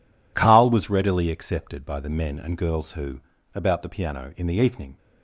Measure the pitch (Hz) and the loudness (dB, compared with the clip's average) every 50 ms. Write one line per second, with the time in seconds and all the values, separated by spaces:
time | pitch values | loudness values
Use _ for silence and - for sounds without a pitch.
0 | _ _ _ _ _ _ _ - - 110 110 113 123 123 117 107 - - 101 95 | _ _ _ _ _ _ _ 2 6 8 8 8 8 6 4 2 2 2 0 2
1 | 98 101 92 90 87 82 80 - - - 95 82 - - - 71 67 - 73 71 | 2 2 2 2 0 0 -2 -4 -6 -4 -4 -6 -6 -8 -14 -12 -8 -8 -8 -6
2 | 69 73 76 80 80 76 71 73 - 80 87 - 90 82 80 80 76 - - 82 | -6 -4 -2 -2 -2 -2 -4 -6 -6 -6 -4 -2 -2 -2 -2 -2 -4 -6 -8 -8
3 | 73 69 65 65 _ _ _ _ _ _ _ 98 87 98 87 - - 85 - - | -8 -8 -8 -12 _ _ _ _ _ _ _ -2 0 0 0 0 -2 -10 -6 -4
4 | 90 78 71 67 65 69 - - 87 87 85 101 123 123 127 - 73 67 69 _ | -4 -4 -4 -8 -12 -14 -8 -4 -4 -2 2 2 2 0 0 -4 -14 -16 -16 _
5 | _ _ _ _ | _ _ _ _